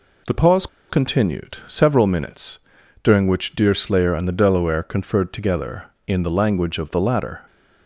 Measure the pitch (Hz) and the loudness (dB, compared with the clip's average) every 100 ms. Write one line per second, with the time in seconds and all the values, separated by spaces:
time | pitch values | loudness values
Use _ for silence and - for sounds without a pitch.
0 | _ _ - - 165 185 - _ _ - | _ _ -8 2 2 2 -2 _ _ -2
1 | 131 139 98 67 - - - - 151 139 | 0 0 0 -2 -12 -20 -10 0 4 4
2 | 101 87 - - - - _ _ _ _ | 4 0 -4 -6 -6 -6 _ _ _ _
3 | - 104 95 92 - - 104 98 - 95 | 2 4 4 0 -2 0 2 2 0 0
4 | 87 82 90 90 101 92 85 80 - 101 | 2 0 -4 2 2 2 0 -2 -2 -6
5 | - 104 90 - 104 85 64 87 - _ | 0 -2 -2 -4 -4 -2 -4 -10 -16 _
6 | - 92 85 87 107 95 85 82 76 87 | -4 -2 0 0 0 0 -2 -4 -4 -2
7 | 101 120 67 - - _ _ _ | 0 -2 -4 -12 -20 _ _ _